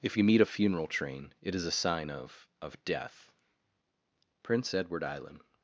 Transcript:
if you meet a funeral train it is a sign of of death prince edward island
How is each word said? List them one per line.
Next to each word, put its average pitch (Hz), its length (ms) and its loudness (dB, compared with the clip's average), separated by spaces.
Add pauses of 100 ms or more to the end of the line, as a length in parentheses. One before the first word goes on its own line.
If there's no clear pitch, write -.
if - 160 -2
you 107 60 6
meet 110 180 8
a 107 40 10
funeral 95 440 2
train 69 540 -8
it 92 120 -4
is 90 120 -2
a 82 60 -2
sign 82 380 -2
of - 380 -12 (140)
of 78 240 -12
death - 460 -6 (1080)
prince 120 320 -2
edward 85 300 -4
island 71 460 -10 (140)